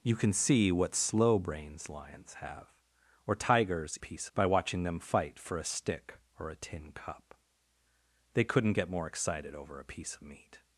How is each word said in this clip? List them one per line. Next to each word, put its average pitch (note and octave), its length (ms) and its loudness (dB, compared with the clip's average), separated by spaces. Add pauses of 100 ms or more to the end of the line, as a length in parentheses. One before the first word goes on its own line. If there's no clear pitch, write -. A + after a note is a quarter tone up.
You A#2 120 2
can G#2+ 180 2
see A2 380 6
what F2 240 2
slow A2+ 420 4
brains D2+ 500 -6
lions D2 480 -14
have, - 460 -14 (460)
or G#2 80 2
tigers F#2 640 2
piece, - 360 -10
by G2 120 4
watching F#2 380 2
them E2+ 160 -2
fight D#2+ 380 -2
for - 200 -8
a D#2+ 60 -6
stick - 560 -6 (200)
or D#2+ 80 -8
a D#2 80 -10
tin D2+ 360 -12
cup. - 460 -14 (960)
They A#2+ 120 4
couldn't G#2+ 300 4
get F#2 180 0
more E2+ 180 -2
excited D2 460 -4
over C#2+ 260 -12
a C2+ 40 -16
piece - 300 -12
of - 80 -18
meat. - 380 -20 (180)